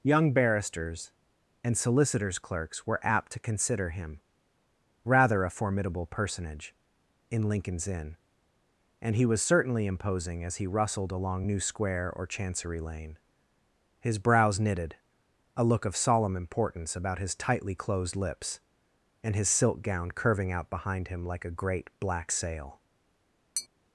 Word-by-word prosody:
Young 150 +1 +6
barristers 100 -10 +1 0.5
and 120 -2 +1
solicitors' 120 -6 +3
clerks 80 0 -7
were - - +1
apt - - +2
to - - -9
consider 105 -4 0
him 80 -4 -10 0.8
rather 125 -5 +7
a 90 - -1
formidable 95 -3 -2
personage 85 -7 -5 0.6
in 110 -2 0
Lincoln's 100 -3 -2
Inn; 85 -4 -7 0.8
and 115 -2 -1
he 125 +2 +5
was 110 -3 +3
certainly 130 -11 +4
imposing 90 -3 -3
as 90 +1 -4
he 100 - -4
rustled 105 0 -1
along 95 +1 -3
New 100 -1 0
Square 90 -3 -1
or 90 - -6
Chancery 90 -3 -4
Lane, 80 0 -11 0.8
his 115 -3 -1
brows 110 -2 +6
knitted, 100 -7 -1 0.6
a 120 - +2
look 115 -1 +4
of 105 -5 -2
solemn 110 -6 +4
importance 90 -2 -3
about 90 0 -3
his 95 -4 -3
tightly 105 -7 -1
closed 95 -3 -3
lips, 95 -1 -4 0.6
and 110 -2 -2
his 105 -4 +3
silk 95 - +5
gown 90 -5 -3
curving 100 -5 +1
out 90 -4 -4
behind 95 -2 -4
him 90 -1 -7
like 90 0 -6
a 85 - -7
great 90 0 -3
black 90 -4 -3
sail. 80 -5 -3
95 Hz, 145 wpm, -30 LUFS, 90-110 Hz, 0.8 s, rather